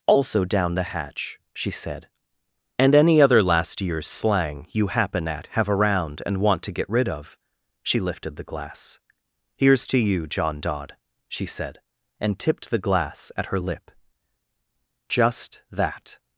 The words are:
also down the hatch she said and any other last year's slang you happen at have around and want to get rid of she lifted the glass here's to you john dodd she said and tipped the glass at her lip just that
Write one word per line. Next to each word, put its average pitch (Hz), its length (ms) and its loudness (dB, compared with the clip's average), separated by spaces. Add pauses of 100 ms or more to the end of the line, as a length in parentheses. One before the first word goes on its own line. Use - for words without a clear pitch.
also 120 400 4
down 90 300 0
the 90 80 0
hatch - 560 -8 (140)
she - 180 -6
said - 360 -8 (720)
and 135 180 4
any 156 260 6
other 123 220 6
last 85 380 2
year's 85 260 -2
slang 82 640 -2
you 107 180 0
happen 92 400 -2
at 78 240 -6
have 104 180 0
around 98 560 0
and 95 160 -2
want 98 220 2
to - 80 -6
get 87 180 -4
rid 120 180 0
of 76 300 -8 (460)
she - 160 0
lifted 82 360 -4
the 78 80 -12
glass - 560 -10 (560)
here's 135 320 4
to 135 100 0
you 98 300 0
john 78 320 -2
dodd 73 360 -6 (320)
she - 180 -6
said 73 340 -8 (400)
and 104 200 -2
tipped - 300 -2
the 117 100 0
glass 90 560 -2
at 92 120 -6
her 98 120 -2
lip 87 340 -6 (1160)
just - 640 0
that 92 480 -4 (180)